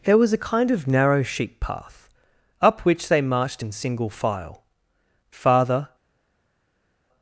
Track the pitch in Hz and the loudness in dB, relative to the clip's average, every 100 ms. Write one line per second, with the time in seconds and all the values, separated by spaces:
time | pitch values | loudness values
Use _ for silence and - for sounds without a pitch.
0 | - 214 233 214 - 226 247 226 131 131 | 4 4 4 0 -2 -2 0 -2 0 2
1 | 139 143 123 - 120 _ - 98 - - | 4 2 -2 -6 -8 _ -8 -8 -12 -20
2 | _ _ _ _ _ _ 202 220 175 170 | _ _ _ _ _ _ 2 2 0 0
3 | - 156 131 127 131 - 110 104 131 120 | 2 0 2 -2 -2 -6 -12 -8 -6 -4
4 | 113 - 117 98 80 - _ _ _ _ | -6 -4 -4 -4 -12 -18 _ _ _ _
5 | _ _ _ - 135 127 123 127 143 _ | _ _ _ -2 2 2 2 -2 -4 _
6 | _ _ _ _ _ _ _ _ _ _ | _ _ _ _ _ _ _ _ _ _
7 | _ _ | _ _